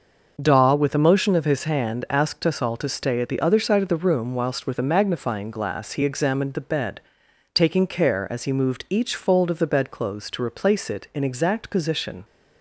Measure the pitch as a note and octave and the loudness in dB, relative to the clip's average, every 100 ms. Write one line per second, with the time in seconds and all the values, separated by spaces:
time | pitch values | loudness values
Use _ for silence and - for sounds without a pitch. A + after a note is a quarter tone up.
0 | _ _ _ - C#3+ C3+ C3 D3 D3 D3 | _ _ _ -2 6 8 8 4 2 4
1 | D#3 F#3+ - F3+ D3 C#3 D#3 D3 A#2 A#2 | 6 6 4 2 2 0 0 -2 -2 -4
2 | - C#3 D3+ - E3+ - A#2+ A#2 C#3 - | -2 0 0 0 -4 0 -4 -2 -6 -4
3 | C#3+ A#2+ A#2+ C3 E3 G#3+ - G3+ F#3+ E3 | -2 -2 -2 0 2 2 2 0 2 0
4 | F#3 C#3 A#2+ B2 B2 - - B2+ C3+ E3+ | 2 0 -2 -4 -4 -4 -6 -2 0 2
5 | G#3 E3 B2+ G#2+ G#2 A2 G2+ F2+ A2 - | 2 0 -2 -4 -6 -4 -4 -4 -8 -2
6 | C#3+ C3+ C#3+ C3+ C#3 C3+ C#3+ D3+ A2 - | -2 0 -2 0 -2 -6 -4 -4 -4 -8
7 | _ _ _ _ _ - E3 F#3 F#3 - | _ _ _ _ _ 0 2 2 -2 2
8 | D#3 G2 G2 A#2+ - C3+ C3 B2 - G#3 | 2 2 -4 -6 -2 0 0 -2 -4 -2
9 | B3 - - F#3 F3 E3 D#3 C#3+ C3 - | -2 -4 2 2 2 0 0 0 -2 -4
10 | A2 G#2 - - A#2+ - F#3+ G#3 - G#2 | -4 -4 -10 -6 -6 0 0 0 -2 -8
11 | - D3 C#3 B2 E3 A3+ - G3 D#3 D#3 | -6 -4 -4 0 -2 -2 -2 -2 -2 -4
12 | - F#2 G2+ _ _ _ | -6 -12 -16 _ _ _